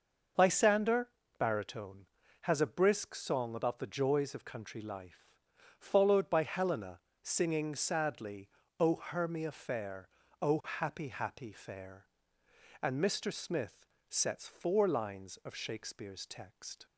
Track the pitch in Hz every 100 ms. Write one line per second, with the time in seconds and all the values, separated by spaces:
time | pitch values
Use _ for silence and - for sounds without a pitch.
0 | _ _ _ - 185 - 214 208 214 240
1 | 247 _ _ _ 117 107 101 120 98 98
2 | 90 _ _ _ - 147 135 - 190 202
3 | - - - 139 117 113 120 - 123 139
4 | 135 147 143 139 - 120 104 113 107 98
5 | 92 - _ _ _ _ - _ - 202
6 | 196 196 185 165 156 - 185 135 95 90
7 | _ _ - - 170 156 151 147 - 165
8 | 156 - 107 101 98 _ _ _ 165 165
9 | - 175 170 165 160 - - 120 101 95
10 | 92 _ _ _ 151 151 - - 156 -
11 | 143 - 110 - 117 - - 95 95 95
12 | _ _ _ _ _ _ - - 147 131
13 | 190 - 208 - - 170 107 _ _ _
14 | _ - 123 - - - 175 202 202 131
15 | 107 98 95 - 131 - - 110 - -
16 | 104 95 - - 101 _ - - -